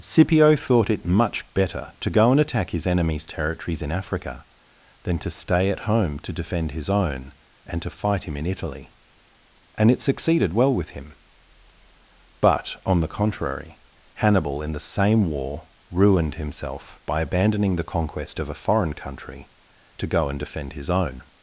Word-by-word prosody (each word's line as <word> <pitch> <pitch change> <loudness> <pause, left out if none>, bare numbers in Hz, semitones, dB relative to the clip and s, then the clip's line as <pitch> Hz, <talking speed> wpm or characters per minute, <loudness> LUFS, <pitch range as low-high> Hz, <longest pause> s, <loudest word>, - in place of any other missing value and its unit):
Scipio 155 -1 +7
thought 120 -7 +2
it 110 - -1
much 100 +6 +1
better 95 -2 -2
to - - -1
go 110 +3 +5
and 135 - +5
attack 115 - 0
his 85 +1 -2
enemy's 80 -4 0
territories 80 0 -4
in 75 - -5
Africa 95 +2 -6 0.6
than 85 -2 -2
to - - -4
stay 90 +2 +2
at 100 - -3
home 105 -9 0
to - - -7
defend 80 -2 -4
his 75 +2 -5
own 75 -9 -1 0.3
and 85 0 -6
to - - -5
fight 100 -2 -2
him 75 -4 -7
in 75 +3 -6
Italy, 95 +1 -6 0.8
and 110 +1 +5
it 125 - +2
succeeded 145 - +3
well 125 +7 +4
with 85 - -3
him. 70 +1 -14 1.2
But, - - +3
on 95 -3 +3
the 80 - -1
contrary, 105 +5 -4 0.3
Hannibal 90 -9 +1
in 75 - -5
the 75 -1 -6
same 105 +1 +4
war 70 -2 -5 0.3
ruined 90 -4 +3
himself 75 -3 -6
by 80 - -1
abandoning 100 +3 +1
the 85 -1 -4
conquest 80 -4 -4
of - - -4
a - - -8
foreign 105 -8 +1
country - - -12 0.5
to - - -3
go - - 0
and 70 +1 -5
defend 75 0 -8
his 70 -3 -6
own. 85 -9 -1
90 Hz, 170 wpm, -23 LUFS, 75-105 Hz, 1.2 s, Scipio